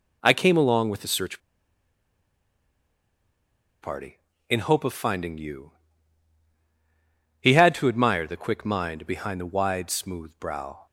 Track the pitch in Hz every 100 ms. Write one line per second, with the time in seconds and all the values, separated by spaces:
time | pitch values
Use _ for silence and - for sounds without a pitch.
0 | _ _ 123 131 185 170 135 117 113 101
1 | - - 92 - _ _ _ _ _ _
2 | _ _ _ _ _ _ _ _ _ _
3 | _ _ _ _ _ _ _ _ - 69
4 | 67 _ _ _ _ 117 107 156 131 -
5 | 117 92 85 78 78 69 73 _ _ _
6 | _ _ _ _ _ _ _ _ _ _
7 | _ _ _ _ 131 143 175 - 135 113
8 | 120 92 80 87 - 110 104 101 85 80
9 | - 92 107 92 90 98 98 92 90 -
10 | 98 90 78 _ 85 73 69 69 -